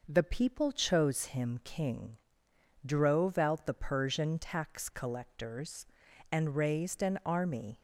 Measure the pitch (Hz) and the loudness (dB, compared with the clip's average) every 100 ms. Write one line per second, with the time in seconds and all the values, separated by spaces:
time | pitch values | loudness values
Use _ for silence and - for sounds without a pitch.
0 | - 160 165 - 247 - 294 - - 175 | 4 2 2 2 0 2 -2 0 2 4
1 | 147 131 - 127 120 120 - - 147 117 | 4 2 -4 -4 -2 -4 -8 -4 -4 -4
2 | 101 113 _ _ _ _ _ _ 127 147 | -10 -14 _ _ _ _ _ _ -2 2
3 | 147 151 185 180 151 160 - 170 - 139 | 4 4 2 2 2 2 -4 -4 -2 0
4 | 135 147 156 160 - 170 156 - - - | 0 0 0 -2 -2 -4 -6 -8 -10 -6
5 | 127 120 120 - 113 117 156 - - _ | -6 -6 -10 -10 -8 -8 -10 -12 -18 _
6 | - - - 160 156 143 151 156 175 - | -20 -20 -4 0 0 2 0 0 -2 -2
7 | 196 190 - 170 180 120 107 107 | -2 0 -2 0 0 -2 -6 -12